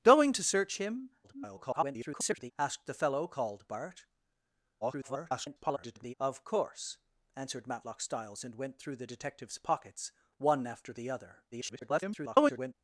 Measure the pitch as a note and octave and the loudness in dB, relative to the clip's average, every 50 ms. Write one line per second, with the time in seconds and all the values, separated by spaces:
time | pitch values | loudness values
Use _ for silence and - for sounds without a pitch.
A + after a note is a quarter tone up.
0 | _ A3 C4+ D4+ D4 - - - F3 - - G3 G3 - - - G3 G#3 A3+ B3+ | _ 12 12 12 10 6 4 2 0 2 4 2 2 2 -2 -4 -4 -4 -4 -6
1 | C4 B3+ _ _ _ - - C#4 C#4 G2+ - - - - - - C3+ C#3 C#3 A#2 | -8 -12 _ _ _ -20 -14 -12 -12 -12 -12 -10 -4 -2 0 2 2 0 0 -6
2 | A#2 D#3 C#3+ - - - G#3 - - B2 _ - C#3+ C3+ - - _ - C#3 - | -6 -8 -6 -4 -2 -2 -2 -2 -4 -12 _ -2 -2 -2 -2 -6 _ -10 -2 0
3 | D#3+ C#3+ C3+ C#3+ E3 F3 - C#3 B2 G#2+ G2+ G2 - - G#2+ A2 C#3+ F#3 F3+ - | 2 2 2 0 -2 -2 -2 -2 -2 -2 -2 -8 -10 -8 -6 -6 -6 -8 -10 -16
4 | - _ _ _ _ _ _ _ _ _ _ _ _ _ _ _ A2 - - C#3+ | -20 _ _ _ _ _ _ _ _ _ _ _ _ _ _ _ -4 -2 -2 -4
5 | C3 - C3+ C3+ E3+ D#3+ B2+ A#2+ - C#4+ - _ - D#3+ C#3 - - A#2 - - | -6 -4 -6 -6 -2 -4 -4 -4 -4 -10 -10 _ -4 -2 -2 -2 -6 -10 -14 -10
6 | - B2 B2+ _ C3+ C3+ B2+ - _ - G#3+ G#3 D3 - - - - - - _ | -12 -12 -4 _ -2 -2 -2 -4 _ -2 0 0 0 0 -4 -10 -10 -10 -12 _
7 | _ _ _ _ _ _ _ C#3 C3+ B2+ - B2 A2 B2+ B2 A2+ - A#2 A2 - | _ _ _ _ _ _ _ -10 -8 -6 -8 -8 -4 -6 -6 -6 -6 -10 -8 -8
8 | - - C#3+ A#2 A2 G#2+ G2+ - - B2 A2+ A2 C3 C3+ C3 _ - D3+ C#3 A#2 | -6 -4 -4 -6 -6 -8 -10 -12 -12 -12 -8 -6 -8 -8 -8 _ -10 -10 -8 -8
9 | B2+ A2+ B2 - - C#3+ - - B2+ G#2+ - - - - D#3+ - - G2+ - - | -8 -10 -10 -8 -8 -8 -8 -8 -14 -14 -14 -8 2 2 2 2 0 -16 -12 -12
10 | - - _ _ _ _ _ _ C3+ D3 D3 C#3 B2 A#2+ A2+ - _ - A#2 - | -12 -12 _ _ _ _ _ _ 4 4 4 4 2 -4 -6 -8 _ -12 -10 -8
11 | A#2 B2+ C3 B2 - - - - _ _ A#2+ A#2 - - - - A#2+ - C#3 D#3 | -6 -6 -6 -6 -8 -14 -20 -20 _ _ -10 -8 -8 -8 -8 -10 -2 0 0 2
12 | - G3 G#3+ - D3+ A#2+ A2 - D4+ C#4+ C4 A#2 C3 B3+ - _ | 2 -2 -6 -6 -6 2 4 6 6 6 2 0 -4 -6 -4 _